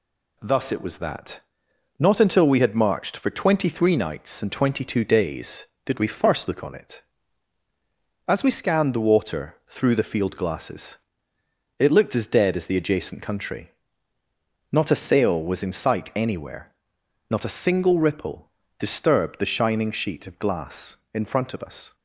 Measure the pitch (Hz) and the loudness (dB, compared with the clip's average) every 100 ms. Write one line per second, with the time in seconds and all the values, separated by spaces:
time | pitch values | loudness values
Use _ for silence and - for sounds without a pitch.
0 | _ _ _ _ 104 131 - 113 92 - | _ _ _ _ -2 0 0 -4 -6 -6
1 | 82 - - - _ _ _ _ _ _ | -8 -8 -12 -16 _ _ _ _ _ _
2 | 160 202 202 196 151 131 120 110 107 82 | 2 4 4 6 4 4 2 2 2 0
3 | - - - - 190 196 175 - 175 156 | -6 -6 -6 0 0 2 0 0 2 2
4 | 82 78 - - 101 - 139 131 127 120 | -2 -6 -6 -4 -4 0 0 0 -2 -2
5 | 110 110 85 65 62 - - _ - 131 | 2 2 2 -4 -6 -8 -12 _ -6 -2
6 | 107 - 220 - - - 69 65 - - | -2 2 2 2 -2 -6 -10 -14 -18 -20
7 | _ _ _ _ _ _ _ _ _ _ | _ _ _ _ _ _ _ _ _ _
8 | _ _ - 190 269 - 196 160 147 117 | _ _ -2 0 2 2 0 0 0 0
9 | 110 107 - 78 73 _ _ - 127 113 | 4 4 4 -8 -8 _ _ -2 2 2
10 | - 107 98 - 87 80 - 80 - - | 0 -2 -2 -2 -6 -4 -8 -8 -10 -12
11 | _ _ _ _ _ _ _ _ 139 170 | _ _ _ _ _ _ _ _ 4 6
12 | 208 123 107 120 98 87 - 92 82 95 | 4 0 2 4 4 0 0 -2 0 0
13 | - - - 104 - 57 - _ _ _ | -2 -6 -8 -8 -8 -10 -12 _ _ _
14 | _ _ _ _ _ _ _ 147 151 139 | _ _ _ _ _ _ _ 0 2 2
15 | - 139 113 85 80 92 95 - 131 104 | 4 4 4 0 -2 -2 0 0 0 0
16 | - 104 113 90 69 - - _ _ _ | -4 -4 -4 -4 -8 -14 -16 _ _ _
17 | _ _ _ 113 107 - - 185 185 175 | _ _ _ -4 0 0 2 2 2 2
18 | 156 151 78 - _ _ _ _ 104 - | 2 0 -10 -10 _ _ _ _ -2 0
19 | 165 127 80 - 98 - 113 110 110 - | 2 2 2 -4 -4 0 0 0 -4 -4
20 | - 80 - - 104 87 71 - - - | -6 -8 -14 -4 -4 -4 -6 -6 -6 -10
21 | _ 107 107 131 127 - - - - _ | _ -8 -2 -4 -4 -10 -10 -10 -12 _